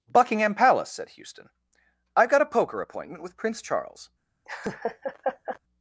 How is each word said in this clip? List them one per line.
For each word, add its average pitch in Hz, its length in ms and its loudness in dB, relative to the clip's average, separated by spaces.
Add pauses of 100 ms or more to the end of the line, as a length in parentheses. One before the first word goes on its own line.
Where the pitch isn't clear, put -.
"Buckingham 214 460 2
Palace," 196 360 4
said - 180 -12
Houston. - 420 -20 (640)
"I've 233 160 4
got 285 100 4
a 294 40 2
poker 170 360 -2
appointment 92 420 -10
with 175 140 -14
Prince 220 240 -6
Charles." - 500 -6 (1700)